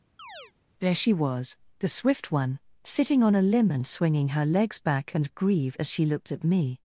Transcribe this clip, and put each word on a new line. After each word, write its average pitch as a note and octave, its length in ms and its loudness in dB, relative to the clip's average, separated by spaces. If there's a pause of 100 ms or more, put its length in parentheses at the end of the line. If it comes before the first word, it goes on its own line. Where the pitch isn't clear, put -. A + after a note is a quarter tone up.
(800)
There F3+ 160 0
she A3 180 2
was, C3+ 440 -2 (220)
the F#3+ 100 -2
Swift - 420 0
One, C3+ 280 -2 (240)
sitting C#4 400 2
on G#3+ 120 4
a G3 60 4
limb G3+ 300 4
and C3 140 -2
swinging D3+ 440 0
her D3 160 0
legs F#3+ 340 0
back C#3 360 -4
and D3+ 180 0
grieve F3 460 0
as D#3 100 -2
she - 160 0
looked D3 260 -4
at C#3+ 120 -8
me. D#3+ 360 0 (160)